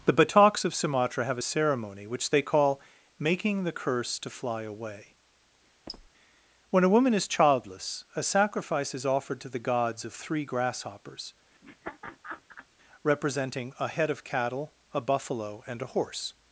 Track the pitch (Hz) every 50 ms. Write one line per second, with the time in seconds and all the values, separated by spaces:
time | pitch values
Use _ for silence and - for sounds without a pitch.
0 | - - 135 139 160 - - 208 202 208 208 - - 180 - - - 156 139 127
1 | 123 123 - 139 117 127 127 123 120 - - 156 156 151 139 120 110 104 98 101
2 | 101 104 123 127 - - - 147 139 - - 151 143 139 139 - - - - _
3 | _ _ _ _ 147 156 180 175 - 214 202 196 185 170 160 - - 147 127 123
4 | 113 - - - - 123 - - - 123 113 110 110 107 104 107 113 107 101 101
5 | 117 - _ _ _ _ _ _ _ _ _ _ _ _ _ _ _ - - -
6 | - - _ _ _ _ _ _ _ _ _ _ _ _ - 185 180 185 196 233
7 | 262 262 226 190 - - - - 165 147 139 123 - 101 92 98 - - - -
8 | - _ - 160 151 - - 196 202 208 - 214 160 - 170 143 143 - - 131
9 | 123 139 131 139 - - 139 120 - 131 120 123 113 127 123 120 120 117 113 110
10 | - 113 - - - - 165 151 147 127 131 123 123 127 120 - - 110 101 104
11 | _ - 117 - - - _ _ _ _ _ _ - - - _ _ - - _
12 | - - - _ - - 339 - _ _ - - - _ _ _ _ _ - _
13 | _ 151 143 143 - 147 127 139 131 131 - 135 120 131 - - 139 120 - 170
14 | 156 151 139 - _ - - 131 120 120 127 131 151 - _ _ _ _ - 147
15 | 120 123 135 135 - - 139 113 107 104 104 110 - - 120 117 131 - - 196
16 | 147 - - - - - - _ _ _